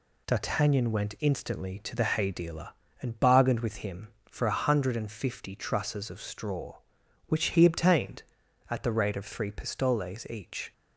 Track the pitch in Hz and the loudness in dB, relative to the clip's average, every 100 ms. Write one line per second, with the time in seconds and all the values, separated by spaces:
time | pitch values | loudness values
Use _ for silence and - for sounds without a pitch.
0 | _ _ - 120 - - 147 139 117 110 | _ _ -2 -2 0 2 4 4 2 0
1 | 104 - 147 139 - 107 95 95 - 123 | -2 0 0 0 -4 -6 -6 -8 -6 -2
2 | 117 - 98 90 82 78 78 - _ _ | 0 0 -2 -2 -8 -8 -12 -16 _ _
3 | 123 113 127 131 131 117 117 - 101 87 | -8 2 6 8 6 2 -2 -4 -8 -8
4 | 107 _ _ - 113 - - 147 131 117 | -12 _ _ -4 -2 0 2 2 2 -2
5 | 107 - 131 - - 98 - 107 - 104 | -6 -4 -6 -4 -12 -10 -2 -2 -2 -8
6 | 104 95 - - 107 92 71 - _ _ | -10 -12 -12 -8 -6 -6 -8 -14 _ _
7 | _ _ _ 156 - 160 170 165 175 160 | _ _ _ -2 2 6 6 8 4 4
8 | 98 - - _ _ _ _ 117 123 110 | 0 -12 -20 _ _ _ _ -4 0 2
9 | 104 104 98 - 104 101 - - 131 117 | 2 0 -8 -6 -6 -4 -8 -2 0 0
10 | 90 107 - 117 - - - _ _ | -2 -8 -8 -10 -10 -12 -12 _ _